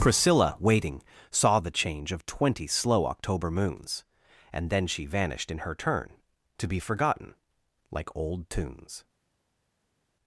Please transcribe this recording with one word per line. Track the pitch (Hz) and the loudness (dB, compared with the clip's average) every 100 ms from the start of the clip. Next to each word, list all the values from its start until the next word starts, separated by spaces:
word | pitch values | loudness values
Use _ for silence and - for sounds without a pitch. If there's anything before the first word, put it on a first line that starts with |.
Priscilla, | 131 110 180 160 80 - | 4 4 6 6 4 4
waiting, | 110 110 87 67 _ - - | 4 4 2 -8 _ -20 -6
saw | - 117 107 | 2 4 4
the | 85 | 2
change | - 90 76 78 | -2 -4 -4 -6
Of | 90 | -8
twenty | - - 143 - | -8 0 2 2
slow | 78 - 120 113 | -4 -2 2 2
October | 69 - - 92 85 | 2 -2 -2 -2 0
moons; | 87 98 60 - - _ _ _ - - | 0 0 -2 -10 -12 _ _ _ -20 -10
And | - 87 | -6 0
then | 98 90 | 0 0
she | - | -4
vanished, | 71 101 87 60 - | -4 -2 -2 -4 -6
in | 82 | -6
her | - | -6
turn | 76 160 117 50 - _ _ _ - | -4 -2 -2 -4 -16 _ _ _ -8
To | 92 | -4
be | 92 | -4
forgotten, | - 104 151 - - - _ _ _ _ _ | -4 -2 0 -2 -8 -20 _ _ _ _ _
like | 78 78 | -10 -8
old | - 78 90 82 | -6 -4 -4 -4
tunes. | - 73 60 - - _ _ _ _ _ _ _ _ _ _ _ _ | -4 -4 -8 -16 -18 _ _ _ _ _ _ _ _ _ _ _ _